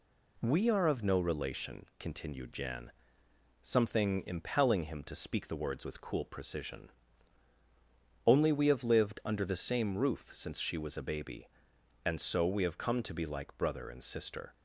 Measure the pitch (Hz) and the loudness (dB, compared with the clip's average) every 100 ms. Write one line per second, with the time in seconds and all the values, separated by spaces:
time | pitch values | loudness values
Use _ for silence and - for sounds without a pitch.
0 | _ _ _ - 117 160 233 208 170 131 | _ _ _ -4 2 2 4 4 2 2
1 | 101 95 85 78 69 - - 52 50 _ | 4 4 4 0 0 -4 -8 -10 -14 _
2 | 87 73 82 65 62 - 65 62 58 _ | -6 -6 -6 -6 -8 -6 -4 -4 -8 _
3 | _ _ _ _ _ _ - 127 117 113 | _ _ _ _ _ _ 0 2 4 2
4 | 101 95 - 90 - - 135 98 78 76 | 2 0 -2 -6 -2 2 4 4 0 -6
5 | 71 - - 110 - 78 73 67 69 - | -6 -6 -2 -4 -2 -4 -2 -2 -6 -10
6 | - 98 - - 69 78 65 55 52 _ | -4 -4 -4 -8 -6 -6 -8 -12 -16 _
7 | _ _ _ _ _ _ _ _ _ _ | _ _ _ _ _ _ _ _ _ _
8 | _ _ - 135 156 143 147 135 117 113 | _ _ 6 6 6 4 4 2 4 4
9 | 104 - 107 104 95 92 - 123 107 95 | 4 -2 -4 -2 0 -2 0 0 0 0
10 | 131 87 - - 82 78 - 82 76 78 | 0 -2 -8 -8 -6 -4 -4 -2 -4 -4
11 | 71 78 73 58 - _ _ _ _ _ | -4 -4 -6 -10 -14 _ _ _ _ _
12 | 85 82 - 107 87 101 90 - - 123 | -2 0 0 2 2 4 0 0 0 0
13 | - 82 80 71 73 - 80 67 58 62 | -2 -4 -4 -4 -8 -2 -2 -2 -8 -8
14 | - - - - 50 _ | -6 -4 -6 -8 -10 _